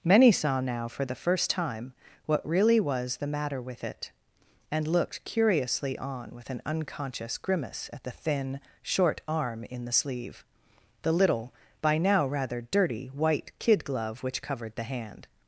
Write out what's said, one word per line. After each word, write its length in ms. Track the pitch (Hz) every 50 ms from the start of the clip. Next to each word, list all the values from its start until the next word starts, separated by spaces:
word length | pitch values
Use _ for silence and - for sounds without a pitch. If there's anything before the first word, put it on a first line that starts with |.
| _
Many 280 | 170 185 226 262 247
saw 300 | - - - 147 131 131
now 260 | 131 131 120 120 117
for 180 | 117 - - 139
the 100 | 131 127
first 340 | - - 175 185 175 - -
time 440 | - - 170 143 113 110 117 135 - _ _ - - _ _
what 200 | - 151 - -
really 320 | 151 165 180 208 226 233 226
was 380 | 180 143 135 123 123 127 -
the 100 | - 143
matter 340 | 147 147 147 147 147 139 131
with 220 | 120 127 120 - -
it, 280 | 110 - _ - - _ _ _ _ _ _ _ _ _ _ _ _
and 160 | - 156 156
looked 380 | 151 165 175 135 - - - _
curiously 720 | - - 226 220 220 190 151 127 120 - - - 135 131
on 340 | - - 139 135 123 120 117 -
with 160 | 120 117 -
an 120 | 131 123 -
unconscious 720 | - 156 160 156 - - - 143 131 - - - 117 -
grimace 520 | - - - 190 175 127 101 - - - -
at 120 | - 135 -
the 80 | 127
thin, 480 | - - - 160 147 139 135 131 135 143 - - _ _
short 400 | _ - - - 185 160 - - _
arm 360 | - 160 160 139 120 113 113 113
in 200 | - 127 123 120
the 60 | 123
sleeve, 540 | 120 - - 143 127 123 117 90 - - - _ _ _ _ _ _ _ _ _ _ _
the 100 | - 160
little, 420 | 160 175 196 180 135 113 113 127 _ - - _ _ _
by 160 | - 151 151
now 300 | 156 170 190 202 180 147
rather 340 | 131 143 139 135 117 127 120
dirty 500 | 117 - - 208 190 147 120 107 107 127
white 400 | 135 143 156 160 160 - - - _ _
kid 260 | - 233 220 170 -
glove 380 | - 135 117 110 110 110 -
which 200 | - 131 - -
covered 320 | - - 143 113 117 113 -
the 80 | -
hand. 460 | 113 117 135 123 113 107 - - - _ _ _ _